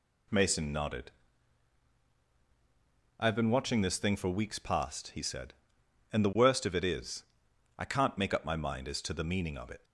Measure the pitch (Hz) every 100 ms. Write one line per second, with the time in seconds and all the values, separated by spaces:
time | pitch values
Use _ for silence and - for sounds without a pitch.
0 | _ _ _ 104 95 - 76 73 73 62
1 | - _ _ _ _ _ _ _ _ _
2 | _ _ _ _ _ _ _ _ _ _
3 | _ - 113 110 113 127 131 120 95 -
4 | 104 98 92 92 107 - - 85 65 -
5 | - 82 71 65 65 - _ _ _ _
6 | _ 110 101 101 127 127 101 87 90 69
7 | - - _ _ _ _ _ - - 139
8 | 131 - 98 - 76 82 73 65 65 71
9 | - 78 80 92 85 67 60 - _